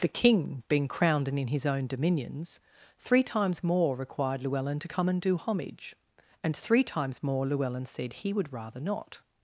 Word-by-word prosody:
The - - +4
King, 185 - +4
being 145 -2 +3
crowned 150 -3 +2
and 140 +1 -1
in 135 -3 -2
his 145 0 -1
own 135 -2 0
dominions, 145 +3 -2 0.4
three 250 +1 +5
times 205 -8 -1
more 170 -5 +3
required 135 0 -3
Llewellyn 140 +2 -2
to 175 +2 -9
come 180 +2 0
and 180 0 0
do 185 0 +3
homage; 185 -3 -5 0.5
and 160 -2 -1
three 230 - +4
times 135 -5 -3
more 135 -2 0
Llewellyn 135 -2 -1
said 125 -1 -6
he 200 - -4
would 195 -9 -2
rather 115 +1 -9
not. 205 +9 -5
145 Hz, 185 wpm, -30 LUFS, 135-180 Hz, 0.5 s, three